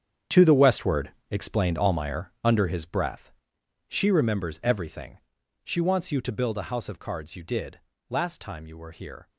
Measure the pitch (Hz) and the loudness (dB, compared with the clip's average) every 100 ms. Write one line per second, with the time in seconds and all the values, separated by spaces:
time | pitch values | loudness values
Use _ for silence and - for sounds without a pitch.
0 | _ _ _ 180 165 139 139 - - 76 | _ _ _ 6 8 8 6 6 0 0
1 | 69 _ _ 101 - 110 90 85 98 82 | -2 _ _ -4 0 0 0 2 2 0
2 | 73 71 87 _ 117 110 92 85 78 101 | -2 -6 -8 _ 0 2 0 -2 -4 -2
3 | 73 52 - _ _ _ _ _ _ - | -2 -6 -20 _ _ _ _ _ _ -2
4 | 202 180 113 104 85 78 120 107 82 - | 2 2 2 0 -4 -4 -2 -2 -4 -10
5 | 64 - _ _ _ _ - 175 170 190 | -14 -18 _ _ _ _ -6 -2 0 0
6 | - 139 123 104 123 104 85 123 - 98 | -2 -4 -4 -2 -2 -4 -4 -6 -6 -8
7 | - 85 78 90 85 117 73 - _ _ | -8 -8 -8 -14 -6 -6 -6 -14 _ _
8 | _ 127 170 - - 80 80 80 82 - | _ -4 -4 -6 -10 -12 -12 -14 -14 -12
9 | 82 64 - | -14 -14 -18